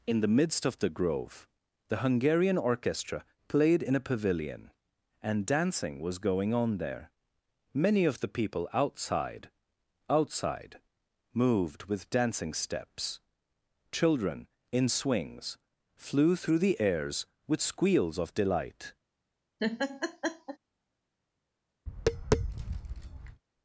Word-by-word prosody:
In 115 -1 +2
the 105 - +3
midst 155 +10 +4
of - - -1
the - - +2
grove - - -3 0.4
the - - 0
Hungarian 150 +9 +4
orchestra 120 -6 -1 0.2
played 155 +4 +5
in 130 - +2
a - - +3
pavilion, 105 - -3 0.5
and 105 -2 -1
dancing 145 - 0
was 90 +3 -4
going 100 +3 +1
on 115 -3 +1
there. 85 - -7 0.6
Many 190 +6 +4
of 150 -7 +1
the - - -2
people 105 -7 -3
outside - - -2 0.6
outside 150 +1 0 0.6
moved 110 - +2
with 100 -2 -4
dancing 115 -10 0
steps. - - -4 0.7
Children 110 - +1 0.2
in 125 +1 +3
swings - - -1 0.4
flew 150 +6 +3
through 165 -2 +2
the 185 - +2
airs 70 -8 0 0.2
with 155 +4 0
squeals 165 - +3
of 85 -2 -3
delight. 95 -3 -2
120 Hz, 100 wpm, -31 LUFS, 95-155 Hz, 0.7 s, played